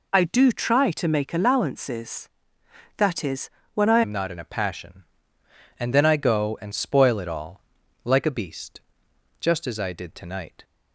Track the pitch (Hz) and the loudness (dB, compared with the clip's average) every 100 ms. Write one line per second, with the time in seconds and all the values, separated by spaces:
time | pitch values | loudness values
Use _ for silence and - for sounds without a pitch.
0 | _ 190 175 240 262 - - 240 262 - | _ 0 2 4 4 4 0 2 2 0
1 | 165 151 139 165 220 262 160 - - 117 | 0 0 0 0 2 2 0 -4 -6 -6
2 | - - - _ _ _ _ - - - | -8 -14 -16 _ _ _ _ -20 -20 0
3 | 202 170 143 135 - _ _ - 208 226 | 0 0 -4 -6 -10 _ _ 0 4 4
4 | 226 104 - 87 82 - 101 - - 90 | 2 -2 -4 -8 -8 -4 -4 -4 -16 -20
5 | _ _ _ _ _ _ - _ 123 135 | _ _ _ _ _ _ -20 _ 2 4
6 | 156 156 131 107 107 110 104 - - 139 | 4 4 2 2 0 -4 -8 -10 0 4
7 | 131 110 87 78 80 92 _ _ _ _ | 4 4 -4 -6 -8 -14 _ _ _ _
8 | 120 135 147 127 90 - - - _ _ | 0 2 2 -4 -8 -10 -18 -20 _ _
9 | _ _ _ _ 165 165 135 110 95 85 | _ _ _ _ -2 0 -2 -4 -6 -6
10 | 87 - 90 95 82 - - _ _ | -10 -10 -10 -8 -10 -16 -20 _ _